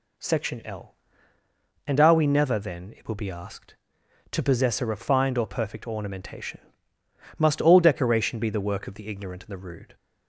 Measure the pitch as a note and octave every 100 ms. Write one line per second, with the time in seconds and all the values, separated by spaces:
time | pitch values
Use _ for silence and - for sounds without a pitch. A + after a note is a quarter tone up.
0 | _ _ - D#3 - A#2+ A2 F#2 G#2 _
1 | _ _ _ _ _ _ _ _ - C#3
2 | D3+ E3 D3 C#3+ C#3+ A2 G2+ F2 F#2 -
3 | - G2+ G2+ F2 F#2 - - - _ _
4 | _ _ _ - C#3+ B2 B2+ - A2+ G#2+
5 | - C3 C3+ B2 A2 - G#2+ A2 - G#2+
6 | G#2 F#2+ - A2 - - _ _ _ _
7 | _ _ - - D#3 - D#3+ F3+ D#3+ -
8 | A#2+ A2+ - A#2 A2 G#2 G2 G2 - G2
9 | G#2+ G2+ G2 F2+ - F#2+ F#2 E2+ - -
10 | _ _